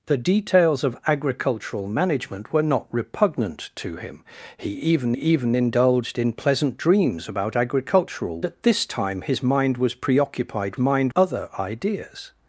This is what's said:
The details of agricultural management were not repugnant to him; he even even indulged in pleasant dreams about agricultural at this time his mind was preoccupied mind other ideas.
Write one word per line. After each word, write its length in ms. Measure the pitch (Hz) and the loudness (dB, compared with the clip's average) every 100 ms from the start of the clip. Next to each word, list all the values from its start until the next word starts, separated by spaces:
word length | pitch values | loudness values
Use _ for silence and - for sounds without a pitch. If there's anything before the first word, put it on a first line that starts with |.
| - | -2
The 100 | 139 | -2
details 640 | 120 208 202 185 170 143 | 2 0 4 4 4 2
of 140 | 139 120 | -2 -2
agricultural 800 | - 151 143 127 143 110 - 107 98 | -2 0 -2 -2 -2 -2 -6 -6 -4
management 640 | 113 185 139 - 98 110 | -2 0 -2 -4 -10 -2
were 120 | 156 | 0
not 240 | 156 135 - | 2 0 0
repugnant 760 | 120 - - 202 147 101 78 - | -6 -4 0 0 2 -4 -4 -14
to 220 | - 95 82 | -10 -8 -8
him; 260 | 101 73 - - - - | -10 -14 -20 -20 -20 -10
he 140 | 104 | -8
even 440 | 104 160 160 123 | -4 0 0 0
even 440 | 123 160 160 120 | 0 2 2 2
indulged 640 | 123 123 120 127 127 117 - | 2 2 4 4 4 0 -2
in 140 | 117 | -2
pleasant 440 | - 147 139 143 123 | 0 0 2 0 0
dreams 520 | 160 202 156 82 - | 2 4 4 0 -6
about 280 | 101 104 120 | -4 -2 -2
agricultural 840 | 120 135 131 190 - - 98 85 | 0 -2 4 2 2 -6 -6 -4
at 180 | 170 _ | -6 _
this 220 | 240 - | 2 2
time 360 | - - 196 - | -2 -4 -2 -2
his 220 | - 131 | -2 0
mind 340 | 127 139 135 123 | 2 2 2 2
was 160 | 123 | -2
preoccupied 840 | - - 131 139 - 120 107 98 110 | 0 0 2 2 -2 -4 -2 -4 0
mind 340 | 127 135 135 175 | 2 2 2 2
other 340 | 185 117 90 - | 2 0 -6 -6
ideas. 760 | 95 117 202 185 - - - _ | -6 -4 -4 -4 -8 -14 -18 _